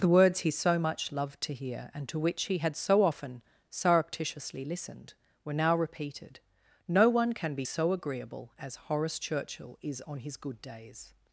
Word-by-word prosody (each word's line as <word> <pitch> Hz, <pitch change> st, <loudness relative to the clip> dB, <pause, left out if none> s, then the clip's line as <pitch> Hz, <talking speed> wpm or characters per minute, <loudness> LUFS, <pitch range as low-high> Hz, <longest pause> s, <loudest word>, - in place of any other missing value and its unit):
The 180 Hz, -, +5 dB
words 185 Hz, +1 st, +8 dB
he 165 Hz, -, +1 dB
so 170 Hz, +3 st, +2 dB
much 160 Hz, -1 st, -1 dB
loved 140 Hz, -1 st, -5 dB
to 150 Hz, -, -2 dB
hear, 130 Hz, -2 st, -8 dB
and 145 Hz, -3 st, -8 dB
to 160 Hz, -, -4 dB
which 165 Hz, +2 st, 0 dB
he 190 Hz, -, 0 dB
had 165 Hz, -2 st, -1 dB
so 195 Hz, +5 st, +5 dB
often 140 Hz, -8 st, -1 dB, 0.3 s
surreptitiously 160 Hz, -6 st, +1 dB
listened, 170 Hz, +4 st, -8 dB, 0.3 s
were 150 Hz, -, -5 dB
now 160 Hz, +2 st, +4 dB
repeated, 155 Hz, -3 st, -5 dB, 0.5 s
'No 195 Hz, +6 st, +7 dB
one 235 Hz, 0 st, +3 dB
can 165 Hz, -9 st, -4 dB
be 135 Hz, -2 st, -4 dB
so 165 Hz, +6 st, 0 dB
agreeable 135 Hz, -8 st, -6 dB
as 135 Hz, -2 st, -9 dB
Horace 155 Hz, +1 st, -1 dB
Churchill 140 Hz, -4 st, -6 dB
is 140 Hz, -4 st, -6 dB
on 145 Hz, -4 st, -9 dB
his 140 Hz, +2 st, -8 dB
good 130 Hz, -7 st, -9 dB
days! 115 Hz, 0 st, -14 dB
155 Hz, 180 wpm, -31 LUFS, 140-170 Hz, 0.5 s, words